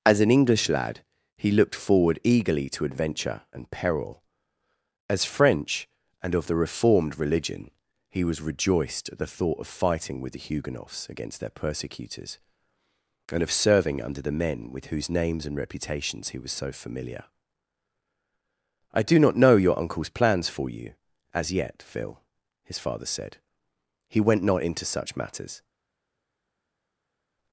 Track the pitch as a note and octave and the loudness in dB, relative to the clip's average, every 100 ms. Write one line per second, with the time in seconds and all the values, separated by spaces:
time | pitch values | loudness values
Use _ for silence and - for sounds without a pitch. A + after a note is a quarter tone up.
0 | A2 G#2 G#2+ C3 B2+ A2 - C#2 A1+ A1+ | 6 6 6 6 6 4 2 0 -2 -8
1 | _ _ _ _ G#2 G#2 G2+ - - F#2+ | _ _ _ _ 2 4 2 0 4 4
2 | E2+ D#2 A#2+ A#2+ F#2+ D2+ C2+ - D2 C2+ | 6 2 2 2 2 -2 -2 -4 -6 -2
3 | D#2 D2+ C2+ G#1 _ C2 B1 - F2+ D#2 | -4 -4 -6 -8 _ -18 -14 -4 -2 -2
4 | G1+ - _ _ _ _ _ _ _ _ | -6 -14 _ _ _ _ _ _ _ _
5 | - G2+ - - C#3+ E2 - - - _ | -4 -4 -2 4 4 4 -2 -8 -8 _
6 | _ _ F2+ F2 D#2 E2 D#2+ - A#2 G2+ | _ _ -2 -2 0 -2 -2 2 4 4
7 | D#2 D2+ D2 E2 - G1+ - _ _ _ | 2 -4 -2 0 -2 -10 -14 _ _ _
8 | _ F#2+ F2 D2+ D#2 C#2 G2 F2+ C2+ - | _ -2 -2 -2 -6 -2 0 2 0 -6
9 | - - F2 - F2+ - - - F2+ E2 | -12 -8 -10 -4 -4 -4 -8 -2 0 0
10 | - C2 C2 - - D#2 C#2 B1 G1+ - | -4 -8 -8 -12 -6 -6 -6 -10 -12 -14
11 | - - A1 - A1+ - D#2 D2 C#2 - | -14 -12 -12 -10 -12 -6 -6 -6 -10 -12
12 | A#1+ - - - _ _ _ _ _ _ | -14 -14 -14 -18 _ _ _ _ _ _
13 | _ _ - E2+ E2 - G#2+ G2+ D#2+ C#2 | _ _ -6 -4 -2 0 4 4 2 -4
14 | A#1 C#2+ D2 D2+ E2 B1+ A1+ C2 - D#2 | -6 -6 -4 -2 -2 -4 -10 -14 -6 -6
15 | D2 E2+ E2+ E2 D2 C#2+ - C#2+ - D2 | -2 -2 0 -2 -6 -6 -8 -10 -6 -6
16 | - - - C2 C2 - C2+ C#2 - B1+ | -6 -8 -10 -10 -10 -8 -8 -8 -10 -8
17 | B1 A#1 - _ _ _ _ _ _ _ | -8 -12 -16 _ _ _ _ _ _ _
18 | _ _ _ _ _ _ _ _ _ - | _ _ _ _ _ _ _ _ _ -2
19 | G#2+ E3 C#3+ F2 C3 A2 F2+ - E2 - | 4 6 6 8 8 8 6 2 -2 -4
20 | D#2 - A#2 F#2+ E2 - C2 A1+ A1+ - | -6 0 2 2 -2 -6 -8 -8 -14 -18
21 | _ _ _ F2 D#2 F#2 B1+ - - A1+ | _ _ _ -6 -2 -2 -4 -10 -12 -10
22 | G#1 A1 _ _ _ _ _ - - A1+ | -10 -12 _ _ _ _ _ -8 -6 -6
23 | - - G1+ - _ _ _ _ _ _ | -8 -8 -10 -16 _ _ _ _ _ _
24 | _ A2 G#2+ G#2+ G2 F#2 E2+ E2 - - | _ 2 4 4 4 2 0 -4 -6 -6
25 | - - G#1+ - G1+ - _ _ _ _ | -6 -8 -8 -10 -14 -16 _ _ _ _
26 | _ _ _ _ _ _ _ _ _ _ | _ _ _ _ _ _ _ _ _ _
27 | _ _ _ _ _ | _ _ _ _ _